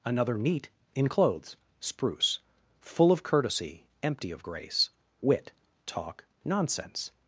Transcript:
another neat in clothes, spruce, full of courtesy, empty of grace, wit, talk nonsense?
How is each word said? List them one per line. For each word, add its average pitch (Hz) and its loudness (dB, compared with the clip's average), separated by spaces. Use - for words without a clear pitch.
another 120 0
neat 143 -2
in 135 2
clothes, 123 2
spruce, - -2
full - 4
of 170 2
courtesy, 98 -2
empty 135 -4
of - -10
grace, - -4
wit, - 2
talk - -10
nonsense? - -4